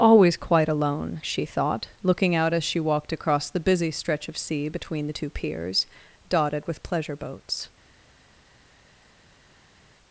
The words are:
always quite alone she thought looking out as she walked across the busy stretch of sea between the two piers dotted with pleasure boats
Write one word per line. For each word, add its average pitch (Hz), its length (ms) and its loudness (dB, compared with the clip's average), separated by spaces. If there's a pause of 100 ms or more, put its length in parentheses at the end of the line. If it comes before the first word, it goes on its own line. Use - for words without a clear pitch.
always 214 340 8
quite 160 320 2
alone 156 540 -2
she - 240 -4
thought 147 440 -2 (160)
looking 185 280 2
out 165 200 2
as 165 100 0
she - 160 -4
walked 151 320 0
across 151 400 -2
the 180 80 -4
busy 170 320 2
stretch - 380 -4
of 151 100 -12
sea 147 300 -4
between 156 400 -6
the 151 40 -6
two 151 200 -6
piers - 560 -4 (420)
dotted 151 380 0
with 165 160 -8
pleasure - 340 -4
boats - 540 -10 (2500)